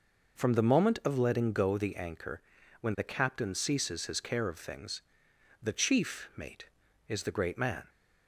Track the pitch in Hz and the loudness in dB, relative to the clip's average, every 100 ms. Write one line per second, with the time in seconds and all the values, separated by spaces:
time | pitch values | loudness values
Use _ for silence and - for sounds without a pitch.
0 | _ _ _ - 127 117 113 143 214 220 | _ _ _ 0 4 6 6 6 6 2
1 | 147 135 123 117 117 107 95 101 101 90 | 0 2 2 2 2 4 2 2 -2 -4
2 | 87 80 - - _ - - - 113 98 | -8 -8 -10 -10 _ -20 -20 -6 -4 -2
3 | - - 131 - 104 92 - 139 - 85 | -4 0 -2 0 -4 -2 0 0 -2 -4
4 | - - - 120 107 82 - 69 - - | -6 -6 -4 -2 -2 -6 -10 -10 -10 -12
5 | _ _ _ _ _ - 113 - - 262 | _ _ _ _ _ -6 -6 0 2 2
6 | 120 - - - 71 - - _ _ _ | 0 -6 -14 -12 -12 -14 -20 _ _ _
7 | - 107 - 92 90 101 127 78 - _ | -8 -4 -2 0 -2 0 -4 -4 -12 _
8 | _ _ | _ _